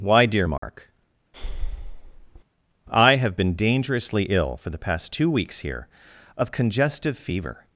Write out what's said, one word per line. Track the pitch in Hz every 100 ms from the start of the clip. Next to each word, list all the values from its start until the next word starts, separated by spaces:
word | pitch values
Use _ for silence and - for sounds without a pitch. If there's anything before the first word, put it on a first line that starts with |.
Why | 98 113
DEAR | 120 104 87
MARK, | 71 - - - _ _ _ _ - - - - - - - - - - - _ _ _ _ -
I | - 123 135
have | 120 92
been | 92
dangerously | 87 107 127 135 123 - 107 95
ill | 98 69
for | 62 -
the | 78
past | - 85 -
two | - 160
weeks | 139 87 -
here, | - 62 - _ - - - -
of | 127
congestive | - 117 107 143 - 156 127
fever. | - 90 78 57 _